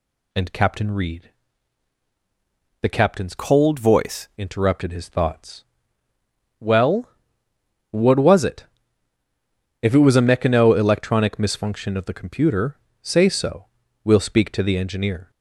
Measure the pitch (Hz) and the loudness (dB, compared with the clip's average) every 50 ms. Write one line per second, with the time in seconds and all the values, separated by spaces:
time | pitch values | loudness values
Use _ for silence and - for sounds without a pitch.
0 | _ _ _ _ _ _ _ 101 92 - - - 101 95 - - 110 104 101 98 | _ _ _ _ _ _ _ -6 -6 -6 -2 -2 -2 -2 0 -4 -8 -6 -4 -6
1 | 92 82 82 85 _ _ _ _ _ _ _ _ _ _ _ _ _ _ _ _ | -6 -6 -8 -12 _ _ _ _ _ _ _ _ _ _ _ _ _ _ _ _
2 | _ _ _ _ _ _ _ _ _ _ _ _ _ _ _ _ - 110 - - | _ _ _ _ _ _ _ _ _ _ _ _ _ _ _ _ -6 -4 0 0
3 | 110 101 - - 95 90 - - - - 143 143 147 156 151 135 110 113 110 90 | 0 0 0 -8 -10 -10 -10 -12 -2 2 2 2 4 2 0 0 2 4 4 4
4 | - - - - - _ _ - 101 90 - 98 98 95 92 - - 87 85 87 | 2 -2 -12 -14 -16 _ _ -12 -12 -10 -4 -2 0 0 0 -2 -6 -8 -8 -10
5 | - - _ 90 85 80 76 _ _ - - - _ _ _ _ _ _ _ _ | -14 -8 _ -2 -2 -2 -4 _ _ -20 -20 -20 _ _ _ _ _ _ _ _
6 | _ _ _ _ _ _ _ _ _ _ _ _ 104 107 110 110 123 143 185 233 | _ _ _ _ _ _ _ _ _ _ _ _ -2 0 2 2 4 2 0 -2
7 | 247 _ _ _ _ _ _ _ _ _ _ _ _ _ _ _ _ _ - 107 | -6 _ _ _ _ _ _ _ _ _ _ _ _ _ _ _ _ _ -4 0
8 | 113 123 131 139 135 165 196 185 123 90 - - - _ _ _ _ _ _ _ | 2 2 2 4 4 4 4 4 2 -4 -6 -8 -20 _ _ _ _ _ _ _
9 | _ _ _ _ _ _ _ _ _ _ _ _ _ _ _ _ - 113 113 147 | _ _ _ _ _ _ _ _ _ _ _ _ _ _ _ _ -2 2 4 6
10 | 147 139 120 131 123 123 127 - - 131 123 117 117 113 95 95 107 104 104 - | 6 6 6 4 4 4 2 2 2 0 2 4 4 4 4 4 2 0 0 0
11 | - - 113 110 107 104 - - 107 101 - - - 104 98 - - 104 98 95 | -2 -2 0 0 0 -2 -2 -4 -4 -4 -4 -6 -6 -8 -8 -8 -8 -6 -6 -6
12 | 92 - 90 - - 92 - - 147 165 117 92 107 147 - _ _ _ _ _ | -8 -8 -12 -12 -14 -12 -4 -2 -2 0 0 -2 -4 -4 -6 _ _ _ _ _
13 | _ - - 165 185 196 - - - - - - - _ _ _ _ _ _ _ | _ -2 0 2 2 2 0 -2 -8 -8 -10 -12 -20 _ _ _ _ _ _ _
14 | _ 107 107 98 - - _ 113 104 - - - 95 101 95 92 92 92 92 92 | _ 2 2 2 2 0 _ 0 0 0 -4 -4 -2 -2 -2 -2 -4 -6 -6 -6
15 | 98 101 92 85 92 _ _ _ | -6 -6 -6 -8 -14 _ _ _